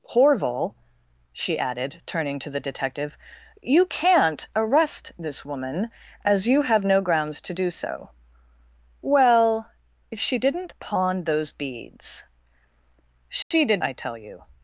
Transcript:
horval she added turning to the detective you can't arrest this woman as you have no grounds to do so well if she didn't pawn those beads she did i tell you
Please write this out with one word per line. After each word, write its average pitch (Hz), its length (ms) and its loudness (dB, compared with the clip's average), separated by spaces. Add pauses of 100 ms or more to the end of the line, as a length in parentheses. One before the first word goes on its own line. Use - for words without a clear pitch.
horval 190 640 2 (580)
she - 280 -4
added 127 480 -6
turning 143 320 -4
to 147 100 -8
the 139 100 -6
detective 139 600 -6 (440)
you 311 240 4
can't 285 680 2
arrest 240 640 0
this 160 260 -6
woman 143 460 -4 (340)
as 202 220 2
you 269 160 4
have 226 220 2
no 196 160 4
grounds 156 400 -2
to - 140 -8
do 180 140 -2
so - 440 -6 (920)
well 233 680 4 (440)
if 220 80 -10
she - 180 -2
didn't 285 400 -2
pawn 185 460 -2
those 156 260 0
beads - 760 -10 (1000)
she - 360 0
did 214 180 0
i 147 140 -2
tell 120 240 -8
you 104 300 -16 (180)